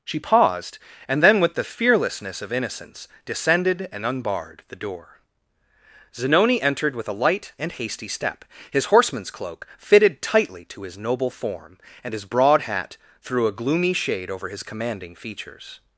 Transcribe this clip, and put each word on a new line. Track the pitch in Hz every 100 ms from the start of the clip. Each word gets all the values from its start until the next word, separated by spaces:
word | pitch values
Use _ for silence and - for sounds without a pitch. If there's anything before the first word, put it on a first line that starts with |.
She | - 156
paused, | - 226 143 90 - - - - -
and | 139
then, | 170 214
with | 170
the | -
fearlessness | 110 - 233 220 107 - 101 92
of | 101
innocence, | 123 123 - - 98 - - -
descended | 113 - 175 180 180 190
and | 104 113
unbarred | 131 110 95 80 82 _
the | 90
door. | 104 87 82 _ _ _ _ _ _ _ _ - _
Zanoni | - 131 156 226 240
entered | 139 139 151 127
with | 110
a |
light | 101 139 196 - -
and | 151
hasty | - 110 - 107
step. | - 110 - - - -
His | 139 -
horseman's | 214 233 117 92
cloak | - 92 82 - -
fitted | - 202 208 135
tightly | - 220 190 90 85
to | -
his | 95 92
noble | 110 127 127
form, | - 117 87 80 92 - -
and | 123
his | 110
broad | 98 120 135 151
hat | - 98 - - _ _
threw | - 127 110
a |
gloomy | 101 120 165 180
shade | 180 - 101 92
over | 95 92
his | 98
commanding | - 110 117 101 87
features. | 87 113 101 - 65 - - _